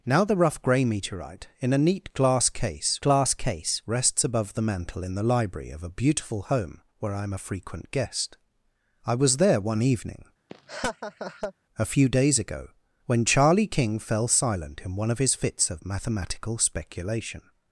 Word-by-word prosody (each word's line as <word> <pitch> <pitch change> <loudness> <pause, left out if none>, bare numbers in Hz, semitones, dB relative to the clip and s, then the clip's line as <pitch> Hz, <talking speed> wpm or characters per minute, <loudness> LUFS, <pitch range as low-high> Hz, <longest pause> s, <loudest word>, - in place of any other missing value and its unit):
Now 160 +12 +4
the 220 -2 +1
rough 170 -4 +3
gray 130 0 +3
meteorite, 110 -6 -5
in 125 +1 0
a - - +4
neat 175 +6 +1
glass 130 -3 +4
case - - -2
glass 140 -2 +4
case, 95 -10 -3
rests 120 +4 +3
above 110 -4 -2
the 110 - -3
mantel 90 -4 -5
in 95 0 -7
the 105 +5 -1
library 105 - -1
of 75 +6 -14
a 85 - -10
beautiful 115 - -1
home 90 - -3 0.2
where 105 -2 -5
I 100 - -6
am 100 -1 -6
a 95 - -9
frequent 100 -3 -11
guest. - - -3 0.7
I 120 - 0
was 130 +1 +4
there 190 - +4
one 110 +2 -2
evening, 130 -3 -2 1.5
a 110 - 0
few 135 -3 +3
days 135 0 +5
ago, 110 - -8 0.4
when 115 -1 +2
Charlie 155 - +6
King 115 - -1
fell 110 +2 -2
silent 85 -9 +2
in 95 -1 -8
one 110 +3 -3
of 120 - 0
his 130 -4 +4
fits - - +1
of 85 0 -11
mathematical 105 +3 -6
speculation. 105 +1 -2
115 Hz, 175 wpm, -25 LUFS, 100-135 Hz, 1.5 s, Charlie